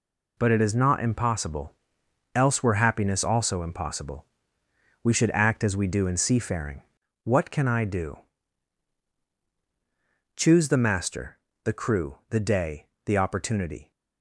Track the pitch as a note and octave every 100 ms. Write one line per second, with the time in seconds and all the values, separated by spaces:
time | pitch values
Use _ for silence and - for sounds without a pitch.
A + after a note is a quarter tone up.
0 | _ _ _ _ A#2 A2 G#2+ A2+ C3 C3+
1 | A#2 G#2+ A#2+ A2+ F2 D2 C#2+ _ _ _
2 | _ _ _ B2 C3+ - B2 G#2 A2+ A2
3 | G2+ F#2+ - A#2 A2 F#2 E2+ - D#2 -
4 | C#2+ C#2 _ _ _ _ _ _ _ _
5 | A#2 A2+ A2+ - G#2+ A2 A2 F#2+ G2 G2+
6 | F#2 F2+ - B2 - F2 D2 D2 _ _
7 | _ _ - C3 - - C3 A#2 G#2+ F#2
8 | D#2 - _ _ _ _ _ _ _ _
9 | _ _ _ _ _ _ _ _ _ _
10 | _ _ _ - E3 E3+ D3 C#3 A#2 F#2+
11 | - - C2+ _ _ _ - - - G#2
12 | C#2+ - _ A2+ G2+ G2 E2 D2 _ _
13 | - G2+ F#2+ G2 - G#2+ E2+ B1+ - _
14 | _ _